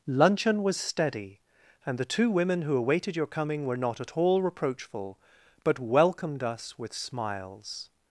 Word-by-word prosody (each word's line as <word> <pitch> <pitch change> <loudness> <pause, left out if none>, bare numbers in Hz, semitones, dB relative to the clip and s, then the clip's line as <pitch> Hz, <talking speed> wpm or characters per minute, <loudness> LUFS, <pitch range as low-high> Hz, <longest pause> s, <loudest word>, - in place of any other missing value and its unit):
Luncheon 195 - +5
was 195 -3 +1
steady 110 - -2 0.5
and 135 -3 -3
the 130 - -2
two 230 - +2
women 180 -3 +2
who 150 -2 0
awaited 155 - +1
your 155 -3 -1
coming 150 -2 -3
were 125 -1 -2
not 120 -2 -2
at 125 +5 -10
all 185 +3 +4
reproachful, 130 - -4 0.5
but 155 -4 +2
welcomed 145 +3 +3
us 115 -1 -5
with 115 -3 -10
smiles. 100 -4 -7
145 Hz, 155 wpm, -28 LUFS, 120-175 Hz, 0.5 s, Luncheon